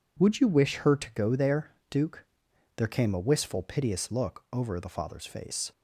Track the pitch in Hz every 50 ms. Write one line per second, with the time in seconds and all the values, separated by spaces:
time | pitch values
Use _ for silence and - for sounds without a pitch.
0 | _ _ _ - 175 214 214 - 277 226 165 143 139 - - - - 147 143 143
1 | - - - - 104 107 127 135 139 139 143 151 151 - _ _ _ _ - 139
2 | 151 170 - - _ _ _ _ _ _ _ _ _ _ _ - 117 107 - -
3 | 123 107 98 90 90 127 151 147 - - - 95 87 - - 151 139 117 95 90
4 | - - 107 123 123 90 _ - _ _ - 123 123 113 92 87 - 92 - -
5 | 80 82 - - - - - - - - - - - - _ _